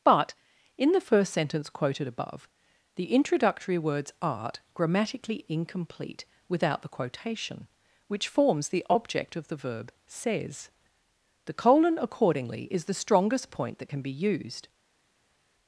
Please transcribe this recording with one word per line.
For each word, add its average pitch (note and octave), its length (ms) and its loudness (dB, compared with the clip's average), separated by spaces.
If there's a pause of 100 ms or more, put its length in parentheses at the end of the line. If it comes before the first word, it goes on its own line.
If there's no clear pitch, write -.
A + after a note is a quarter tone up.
But, F#3+ 300 6 (440)
in D4 160 4
the F#4+ 80 4
first G3+ 300 2
sentence D3+ 380 -2
quoted C#3 380 -2
above, - 420 -10 (460)
the F#3 180 -2
introductory B3 640 2
words D3 340 -2 (100)
art A#2+ 400 -4 (120)
grammatically G3+ 720 -2
incomplete - 800 -6 (240)
without E3+ 320 0
the - 80 -14
quotation, - 800 -8 (400)
which G3+ 200 -4
forms G3 420 4
the F#3 200 -2
object - 460 0
of D#3+ 120 -8
the E3 80 -6
verb A#2+ 380 -8 (140)
"says"; - 640 -6 (720)
the D#3+ 80 -10
colon D#4+ 460 6
accordingly B2+ 720 0
is F3+ 140 -2
the G3 100 -4
strongest G#3+ 560 2
point A#2 260 -4
that - 140 -12
can C#3+ 120 -6
be C3+ 120 -6
used. D3 560 -4 (1000)